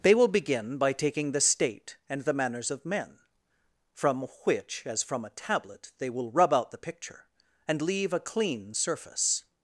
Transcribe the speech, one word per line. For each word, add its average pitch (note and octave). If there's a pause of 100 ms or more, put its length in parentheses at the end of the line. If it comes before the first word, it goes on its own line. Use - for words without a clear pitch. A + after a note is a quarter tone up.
They G3
will A#3+
begin C#3
by C3+
taking D3
the C#3
State - (120)
and C#3
the D3
manners B2
of C3+
men, E3 (760)
from C3+ (220)
which, -
as A#2
from B2+
a G#2
tablet, -
they C3+
will A#2+
rub D#3
out B2
the A2+
picture, - (420)
and D#3
leave F#3+
a F3
clean B2
surface. - (200)